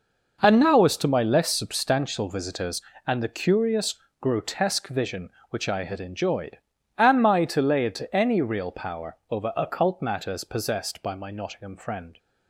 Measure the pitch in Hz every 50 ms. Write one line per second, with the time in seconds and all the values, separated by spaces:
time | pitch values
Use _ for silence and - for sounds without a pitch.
0 | _ _ _ _ _ _ _ _ - 208 214 233 285 320 320 247 185 151 - -
1 | - 147 135 123 117 110 120 165 165 - - - 107 - - - - - 135 139
2 | 143 - - - 107 92 90 98 87 92 - - 95 87 85 - _ - _ -
3 | _ - 127 123 113 113 _ - - 175 190 214 226 226 220 214 202 - - _
4 | _ _ _ _ - 131 123 107 - - - - 190 196 - - - - 131 131
5 | 120 - - 95 87 - _ _ _ _ - 113 - - 101 95 92 85 98 92
6 | 92 90 90 - 180 185 160 101 78 - - _ _ _ _ _ _ _ _ -
7 | 220 254 269 254 226 214 202 180 170 - - 151 135 139 147 139 123 113 - -
8 | - - - 185 220 247 233 185 139 110 110 101 90 90 - - - 95 85 82
9 | 82 80 - _ _ _ 117 107 98 113 - 139 127 - - - 170 185 185 -
10 | 143 117 104 95 - 101 95 90 - _ - 117 104 - 113 98 - - - -
11 | - 104 95 95 98 98 101 104 98 - - _ 101 98 95 - - - 107 92
12 | 85 85 82 _ _ _ _ _ _